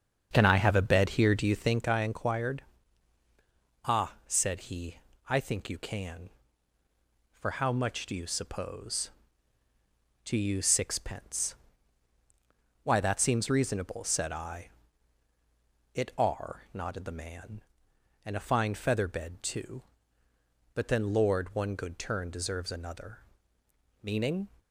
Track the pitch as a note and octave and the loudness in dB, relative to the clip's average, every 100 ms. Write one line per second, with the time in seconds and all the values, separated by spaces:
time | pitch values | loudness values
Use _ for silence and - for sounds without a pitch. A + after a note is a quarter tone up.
0 | _ _ _ - G2+ F#2+ G2+ G2 G2 F#2+ | _ _ _ 6 8 8 6 4 6 4
1 | G2 - G#2+ G#2 G#2 G2+ A#2 A#2 A#2 A2+ | 6 6 6 6 2 2 2 0 0 0
2 | A2 A2 A#2+ A2+ A#2+ C#3 - _ _ _ | 0 -2 -2 -2 -2 -6 -10 _ _ _
3 | _ _ _ _ _ _ _ _ - A2+ | _ _ _ _ _ _ _ _ 0 2
4 | F2+ - - - G2+ F2 - F2+ E2+ - | 2 -6 -2 0 0 -2 -6 -8 -8 -12
5 | _ _ - C3+ - G#2 - F2 - G#2+ | _ _ -2 -2 0 -6 -4 -10 -6 -6
6 | F#2 E2+ F2 _ _ _ _ _ _ _ | -6 -10 -16 _ _ _ _ _ _ _
7 | _ _ _ _ - - C3+ B2 A#2+ - | _ _ _ _ -6 0 0 2 0 -4
8 | - F#2+ E2+ - - - F2+ G2 A2+ - | -6 -6 -4 -6 -6 -6 -8 -10 -6 -6
9 | - _ _ _ _ _ _ _ _ _ | -6 _ _ _ _ _ _ _ _ _
10 | _ _ - A#2 G2+ F#2+ - - F#2+ - | _ _ -4 0 0 0 2 2 0 -4
11 | - F#2+ - - - - _ _ _ _ | -6 -10 -10 -6 -6 -8 _ _ _ _
12 | _ _ _ _ _ _ _ _ C#3 A2+ | _ _ _ _ _ _ _ _ 2 4
13 | F#2+ G2 - A#2 - C3+ B2+ G2+ F2 - | 4 2 2 2 2 2 2 -2 -4 -8
14 | G#2+ - D#2+ D#2+ E2 E2+ - - _ _ | -2 -2 -2 -4 -8 -10 -14 -20 _ _
15 | _ _ _ _ _ _ _ _ _ - | _ _ _ _ _ _ _ _ _ -6
16 | C3 - A2 - - - - G2 F2 F#2 | -6 0 0 0 -8 -12 -10 -6 -6 -6
17 | F#2 E2 E2 F2 F#2 G#2+ _ _ _ _ | -8 -8 -10 -12 -12 -14 _ _ _ _
18 | _ _ G#2+ G2+ - A#2+ G#2+ G2+ - A2+ | _ _ -6 -6 2 2 2 0 0 2
19 | F#2+ E2+ E2 F2+ - - - B2+ - _ | 0 -4 -8 -8 -6 -6 -8 -12 -14 _
20 | _ _ _ _ _ _ _ - - A#2+ | _ _ _ _ _ _ _ -6 0 0
21 | G#2 G#2+ G#2+ F#2 F2+ G#2 G2+ G2 F2+ E2+ | 2 4 6 4 0 -2 -2 -2 -6 -8
22 | - G#2 F2 F2 F2+ F#2 F2 F2 E2+ E2+ | -4 -4 -4 -4 -4 -4 -4 -8 -8 -10
23 | F#2+ - - _ _ _ _ _ _ _ | -14 -16 -20 _ _ _ _ _ _ _
24 | G2+ G#2+ A#2+ F3+ G3+ - _ | -2 0 0 0 -4 -12 _